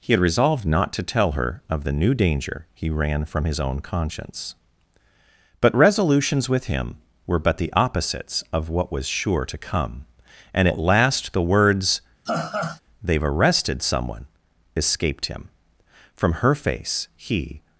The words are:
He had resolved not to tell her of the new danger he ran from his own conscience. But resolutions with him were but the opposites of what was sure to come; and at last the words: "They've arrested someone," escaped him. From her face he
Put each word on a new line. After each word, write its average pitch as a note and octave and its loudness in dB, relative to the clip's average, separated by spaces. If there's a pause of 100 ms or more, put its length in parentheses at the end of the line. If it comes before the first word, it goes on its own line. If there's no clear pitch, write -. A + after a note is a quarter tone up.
He - 2
had G2+ 4
resolved A#2 2
not D#2+ 2
to G2+ -6
tell F#2 0
her B1 -4
of D2+ -2
the C#2+ -2
new E2 2
danger E2 0
he - -6
ran D2+ 0
from D#2 -2
his D2+ -2
own C2+ -2
conscience. - -6 (1040)
But A#2+ 4
resolutions C#3+ 4
with B2+ 0
him C2 -4 (300)
were F2 2
but D#2+ 2
the E2 -2
opposites - -2
of D#2+ -2
what F2 -2
was C2+ -4
sure D#2+ 0
to - -8
come; C2 -6 (480)
and F#2 4
at - -2
last G#2+ 2
the F#2+ 2
words: G2 2 (1000)
"They've D2+ 0
arrested D#2+ 0
someone," A#1+ -4 (500)
escaped - -2
him. - -12 (680)
From F2 2
her C3 2
face - -6
he D2 -6 (180)